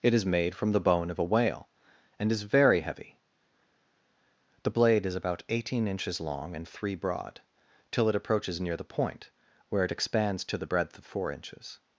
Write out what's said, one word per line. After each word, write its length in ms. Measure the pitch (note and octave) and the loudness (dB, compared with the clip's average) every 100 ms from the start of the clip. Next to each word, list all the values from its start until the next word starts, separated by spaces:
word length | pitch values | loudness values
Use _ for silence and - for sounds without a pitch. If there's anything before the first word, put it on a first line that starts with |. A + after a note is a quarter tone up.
It 120 | B2 | 4
is 100 | A#2 | 4
made 300 | F#2+ F2 F2 | 4 2 0
from 160 | - G#2+ | -2 0
the 100 | G#2 | 2
bone 300 | F#2+ F2 E2+ | 4 2 0
of 80 | F2 | -4
a 40 | |
whale, 460 | F2 A2+ A2+ B1+ - _ _ _ _ _ | 0 2 2 -2 -14 _ _ _ _ _
and 140 | G#2+ | -2
is 120 | A2 | -2
very 380 | G#2 C#3 C#3 F2+ | 2 4 6 4
heavy. 400 | D#2+ - - _ _ _ _ _ _ _ _ _ _ _ _ _ _ _ | 0 -10 -14 _ _ _ _ _ _ _ _ _ _ _ _ _ _ _
The 60 | A#2 | -4
blade 360 | A#2 A#2 A2 F#2+ | 4 6 6 2
is 100 | F2+ | -2
about 280 | F2+ F2 - | -2 -4 -4
eighteen 400 | A#2 - B2 G#2+ | -4 -2 -2 -2
inches 320 | F#2+ - E2+ | -2 -4 -6
long 340 | D#2 C#2 D#2 | -6 -6 -6
and 140 | D#2+ E2 | -10 -10
three 280 | - G2+ F#2 | -6 -4 -2
broad, 440 | F#2+ F2 G1+ - _ _ _ _ _ | -4 -4 -8 -14 _ _ _ _ _
till 200 | - A2 | 2 2
it 60 | G2+ | 2
approaches 440 | - G#2+ - E2+ | 0 -2 0 -4
near 160 | F2+ E2+ | -4 -4
the 80 | |
point, 460 | - - A2 - - _ _ _ _ | -6 -2 -4 -4 -20 _ _ _ _
where 160 | G#2 F#2 | -2 0
it 60 | |
expands 520 | F2 - A2 G#2+ F#2+ - | -2 -2 0 0 -2 -4
to 120 | G2 | -6
the 80 | |
breadth 340 | E2 F2+ E2 - | -2 0 -2 -8
of 80 | - | -8
four 240 | G2+ E2+ | -6 -4
inches. 500 | C#2 - - - - _ | -6 -12 -18 -18 -20 _